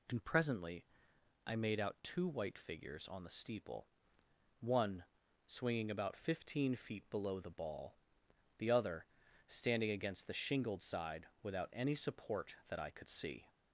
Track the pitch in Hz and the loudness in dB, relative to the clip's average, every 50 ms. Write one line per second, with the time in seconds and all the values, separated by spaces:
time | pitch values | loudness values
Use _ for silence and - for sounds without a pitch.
0 | _ - 127 113 - - - 165 160 151 127 95 87 85 87 87 - _ - - | _ -2 -2 -2 -2 4 4 4 4 4 0 0 -2 -4 -6 -6 -10 _ -20 -20
1 | - - _ _ _ _ _ _ _ - 117 113 110 107 107 104 101 98 - _ | -20 -20 _ _ _ _ _ _ _ -2 0 2 4 2 4 4 2 0 0 _
2 | - - - 175 180 180 143 127 104 101 - - - - 82 80 - - 71 78 | -10 -4 0 0 0 0 0 0 -2 -2 -4 -8 -8 -8 -6 -6 -6 -8 -8 -6
3 | - - 90 95 90 80 - - - - 113 101 - - 60 52 - _ _ _ | -6 -8 -8 -8 -6 -6 -6 -6 -4 -4 -6 -6 -6 -6 -8 -8 -8 _ _ _
4 | _ _ _ _ _ _ _ _ _ _ _ _ 113 113 127 123 110 101 95 90 | _ _ _ _ _ _ _ _ _ _ _ _ 0 4 6 6 6 4 0 -4
5 | 87 _ _ _ _ _ _ _ _ - - - 127 120 120 113 110 107 104 101 | -8 _ _ _ _ _ _ _ _ -10 -6 0 0 2 2 2 0 0 0 0
6 | 101 95 - - - - 165 - - - - 147 139 131 127 - - - 110 98 | 0 -2 -2 -2 0 0 0 0 -2 -4 0 2 4 4 2 0 -2 -8 -8 -8
7 | - - - 107 98 98 95 92 87 90 80 - 82 78 76 69 69 - - _ | -6 -2 -2 0 2 2 0 0 -4 -6 -6 -4 -4 -2 -2 -4 -8 -10 -12 _
8 | _ _ _ _ _ _ - _ _ _ _ - 113 113 120 123 107 95 82 80 | _ _ _ _ _ _ -20 _ _ _ _ -2 4 6 6 6 6 4 -4 -4
9 | - _ _ - - - - - - - - - - 123 117 113 113 107 104 98 | -8 _ _ -20 -20 -20 -20 -20 -12 -10 -8 -2 2 4 4 4 4 4 2 2
10 | 101 101 92 - - - 98 - - - 143 139 120 113 101 92 - - - 90 | 0 -2 -2 -4 -6 -4 -4 -2 0 2 2 2 2 2 0 -2 -2 -2 -2 -2
11 | 82 80 78 80 78 - _ _ - 104 95 92 85 - - 113 127 139 - - | 0 -2 -4 -6 -8 -12 _ _ -6 -2 0 0 -2 -2 -2 0 2 2 2 2
12 | - - - - - - 110 95 80 - - - - - 87 82 76 76 - - | 0 -4 -4 -4 -4 -2 -2 -2 -2 -6 -12 -18 -8 -6 -4 -4 -4 -6 -6 -10
13 | - - - - - 82 64 - - - _ _ _ _ | -10 -6 -4 -2 -2 -2 -4 -8 -12 -20 _ _ _ _